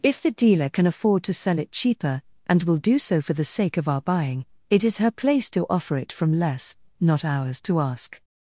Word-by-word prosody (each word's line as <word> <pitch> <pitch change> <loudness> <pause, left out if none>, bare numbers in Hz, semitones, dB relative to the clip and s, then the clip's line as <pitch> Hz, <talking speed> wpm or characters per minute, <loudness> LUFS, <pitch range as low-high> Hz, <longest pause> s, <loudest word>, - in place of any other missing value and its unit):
If 275 +3 +2
the 330 - +2
dealer 205 - +3
can 180 +6 +2
afford 195 +2 +1
to 190 - -1
sell 175 -1 +2
it 150 - -6
cheaper, 150 - -1 0.2
and 175 -1 +3
will 170 -1 +2
do 225 - +3
so 185 - +1
for 150 - -3
the 155 0 -2
sake 180 +4 0
of 165 -2 -2
our 140 -2 0
buying, 135 -7 -2 0.3
it 205 +1 +5
is 225 -3 +1
her 225 +2 +2
place 265 +2 +1
to 180 - -1
offer 175 -4 -1
it 135 - -5
from 160 -1 0
less, 145 -8 -2 0.2
not 160 -5 +2
ours 135 -4 -2
to 175 -4 0
ask. 130 -5 -4
170 Hz, 225 wpm, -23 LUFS, 145-205 Hz, 0.3 s, it